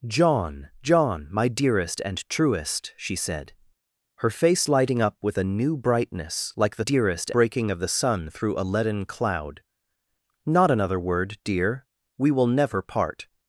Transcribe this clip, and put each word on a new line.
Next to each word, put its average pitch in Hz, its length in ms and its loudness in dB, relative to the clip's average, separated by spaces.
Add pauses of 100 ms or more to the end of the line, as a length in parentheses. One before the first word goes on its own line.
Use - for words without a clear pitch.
"John, 104 600 0 (120)
John, 127 480 2
my 110 200 2
dearest 110 560 0
and 95 240 -6
truest," 113 680 -2
she - 200 -6
said, 76 360 -6 (680)
her 117 100 2
face 175 380 2
lighting 131 340 2
up 104 200 0
with 101 160 -2
a 95 60 0
new 113 320 -2
brightness, 117 800 -2
like 104 200 0
the 113 80 -4
dearest 110 500 0
breaking 117 400 2
of 90 80 -2
the 87 100 -2
sun 95 420 -2
through - 280 -2
a 95 60 -2
leaden 104 420 -2
cloud, 80 560 -4 (840)
"not 170 260 4
another 95 300 2
word, 90 440 -2
dear; 104 420 -2 (320)
we 139 120 2
will 131 160 2
never 123 360 0
part. - 460 -4 (200)